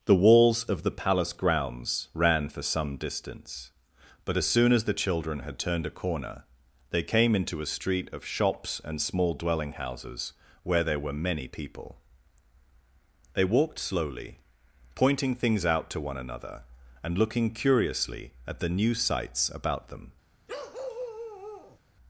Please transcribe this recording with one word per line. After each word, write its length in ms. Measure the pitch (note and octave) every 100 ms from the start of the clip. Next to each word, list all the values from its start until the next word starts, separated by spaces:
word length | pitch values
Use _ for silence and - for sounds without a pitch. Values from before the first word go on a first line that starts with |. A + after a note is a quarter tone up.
The 100 | -
walls 480 | F#2 G2+ A#2 A#2 A2+
of 180 | - F2+
the 160 | F#2+ -
palace 340 | G2 F#2 E2+
grounds 760 | - F2+ D#2 C2+ A#1+ A#1 - -
ran 340 | D#2+ E2+ D#2+ C#2+
for 140 | -
some 340 | - E2 D2 C#2
distance, 720 | D2 - - A1 - - - _ _ _ - -
but 100 | -
as 120 | F2 -
soon 260 | A#2 A#2+
as 120 | A#2+
the 100 | A2
children 460 | G2 - E2+ D#2 D2
had 180 | C2 C2+
turned 260 | F#2 E2+
a 60 | D#2
corner 540 | - F2+ D#2+ A#1 G#1 _ _ _ _ _
they 140 | F2
came 320 | D#2+ A2+ A#2
into 260 | G#2 F2+ D2+
a 60 | D2+
street 420 | - F#2+ F#2 -
of 140 | D2
shops 560 | - - G2+ - - -
and 160 | D#2+ D#2
small 360 | - F#2 F2+
dwelling 380 | D2+ E2+ E2 D2
houses 600 | C#2 B1+ B1 A#1+ A#1+ - _ _ _
where 200 | F2+ E2+
there 160 | D#2+ D2+
were 300 | C#2+ D2 F2+
many 180 | D#2 C2
people. 520 | - D2 - - - _ - _ _ _ _ _ _ _ _ _ _ _
They 120 | -
walked 340 | F#2+ A#2 D#3+ -
slowly, 600 | - F#2 D2+ B1 A#1 A#1 _ _ _ _ -
pointing 400 | - C3 C#3 C3
things 300 | B2 A#2+ G#2+ E2+
out 220 | D#2+ -
to 100 | E2
one 160 | C#2+ C2+
another 460 | B1+ A#1+ G1+ - - - - -
and 160 | F2 F2
looking 340 | A2 A#2+ A2+
curiously 800 | A2+ C3+ B2+ E2+ B1+ - A1+ G#1+ -
at 140 | - -
the 100 | F2
new 240 | F2+ A2
sights 560 | A#2 - B1+ A1+ - -
about 360 | D2+ D#2+ C#2+ -
them. 220 | G1+ G1+ _ _ _ - C5 B4 B4 C5 A4+ B4 A4 A#4 G4+ G#4 G4+ D4+ B3+ _ _